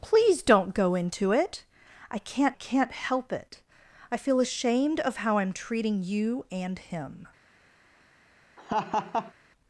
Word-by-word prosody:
"Please 445 Hz, -6 st, +5 dB
don't 195 Hz, -5 st, +6 dB
go 185 Hz, -3 st, +2 dB
into 180 Hz, +2 st, 0 dB
it! 310 Hz, -, +1 dB, 0.5 s
I -, -, -5 dB
can't 270 Hz, 0 st, 0 dB
can't 260 Hz, -1 st, -1 dB
help 255 Hz, 0 st, -3 dB
it. -, -, -8 dB, 0.5 s
I -, -, +1 dB
feel 260 Hz, +2 st, +2 dB
ashamed 255 Hz, +4 st, +1 dB
of 260 Hz, -6 st, -2 dB
how 210 Hz, 0 st, +2 dB
I'm 190 Hz, -2 st, 0 dB
treating 220 Hz, -2 st, -2 dB
you 215 Hz, +6 st, -2 dB
and 185 Hz, 0 st, -5 dB
him. 160 Hz, -6 st, -11 dB
230 Hz, 125 wpm, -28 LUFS, 190-265 Hz, 0.5 s, don't